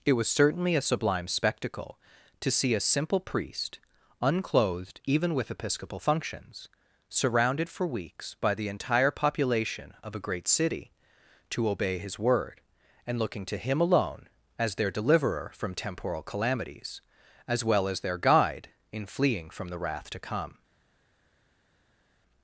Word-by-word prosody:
It 140 - +5
was 115 -3 +1
certainly 170 +4 +4
a 145 - +3
sublime 110 -9 0
spectacle - - -2 0.4
to - - -1
see 130 -3 +3
a 110 - +2
simple 155 - +3
priest, 185 - -5 0.4
unclothed 110 - +1
even 155 +4 +2
with 125 -5 -2
episcopal - - -4
functions, 150 +1 -3 0.4
surrounded 130 +6 +2
for 180 +2 -3
weeks 90 - -8
by - - +2
the 105 -1 -4
entire 120 +7 +3
population 140 -7 0
of - - -11
a - - -6
great 90 +1 -5
city, 165 +8 +3 0.6
to 115 -2 0
obey 95 -2 -1
his 100 +2 -7
word, 125 +3 +1 0.5
and 120 0 -2
looking 110 -3 -3
to - - -3
him 135 +6 -1
alone 175 -1 +3 0.3
as 115 -4 0
their 100 -1 0
deliverer 135 - +2
from 105 -4 -5
temporal 80 -2 -5
calamities, 115 +7 -4 0.5
as 120 -1 0
well 105 -4 +3
as 95 -1 -2
their 90 - -2
guide - - +4 0.2
in 105 -2 -7
fleeing 110 - 0
from 90 +1 -9
the 90 0 -7
wrath 90 - -5
to - - -8
come. - - -6
120 Hz, 145 wpm, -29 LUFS, 100-145 Hz, 0.6 s, It